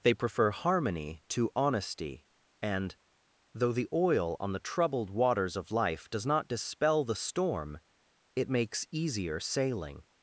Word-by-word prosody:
They 120 - +8
prefer 115 -3 +2
harmony 85 - 0
to 115 -3 +1
honesty, 135 -8 -1 0.3
and, 95 -3 -2 0.6
though 120 -1 +2
the 125 +1 -1
oil 165 - +3
on 100 0 -3
the 95 - -3
troubled 135 - 0
waters 100 -4 +2
of 95 -1 -6
life 110 -8 0
does 110 0 -4
not 150 +2 +2
dispel 150 +6 +2
the 115 -4 -2
storm, 90 - -2 0.6
it 130 0 0
makes 120 -4 0
easier 110 - -2
sailing. 115 - -2
115 Hz, 140 wpm, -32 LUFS, 95-135 Hz, 0.6 s, They